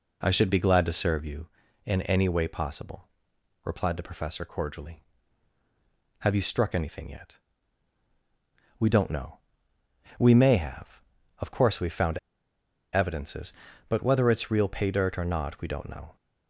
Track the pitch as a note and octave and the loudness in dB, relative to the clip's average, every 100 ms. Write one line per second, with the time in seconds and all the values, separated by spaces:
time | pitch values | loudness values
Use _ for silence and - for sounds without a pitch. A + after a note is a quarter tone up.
0 | _ _ F#2 - F#2+ F#2+ F#2+ F2+ E2+ E2 | _ _ 0 2 2 2 4 4 2 0
1 | F2+ D#2+ D#2 D2 D#2+ _ _ _ - F#2+ | 0 0 -4 -10 -12 _ _ _ -4 -4
2 | - F#2+ F#2+ E2+ E2 - D2 - - - | 0 2 2 2 -2 -4 -6 -6 -12 -14
3 | _ _ _ _ _ _ - - F2+ E2+ | _ _ _ _ _ _ -10 -4 -2 -2
4 | - E2+ D#2 - E2+ - D2+ D2 D2 E2 | -8 -8 -8 -6 -8 -6 -6 -8 -14 -16
5 | _ _ _ _ _ _ _ _ _ _ | _ _ _ _ _ _ _ _ _ _
6 | _ _ G#2+ G2+ - - G#2+ F2+ D2+ - | _ _ 0 0 0 0 0 -2 -4 -8
7 | C#2 C#2+ - - _ _ _ _ _ _ | -14 -16 -18 -20 _ _ _ _ _ _
8 | _ _ _ _ _ _ _ _ A2 G#2+ | _ _ _ _ _ _ _ _ 4 4
9 | F#2 D2+ D2 - _ _ _ _ _ _ | 2 -4 -6 -16 _ _ _ _ _ _
10 | - - A#2+ A#2 C3+ G#2+ D2 - - - | -20 4 6 8 8 4 0 -12 -18 -20
11 | _ _ _ _ - - A#2+ - F2 - | _ _ _ _ -12 2 2 2 -6 -2
12 | E2+ D#2 _ _ _ _ _ _ _ F#2+ | -2 -2 _ _ _ _ _ _ _ -2
13 | F#2 D#2+ C#2 - - - - - _ A2 | 0 -4 -6 -8 -10 -14 -20 -20 _ -2
14 | B2+ C3 A#2+ A2 - G#2+ G2 - G2+ G2 | 2 2 4 2 0 0 0 0 0 0
15 | F#2+ - F2 E2+ D2 - D#2+ D2 - - | -2 -2 -2 -2 -4 -8 -8 -8 -10 -14
16 | D#2 _ _ _ | -14 _ _ _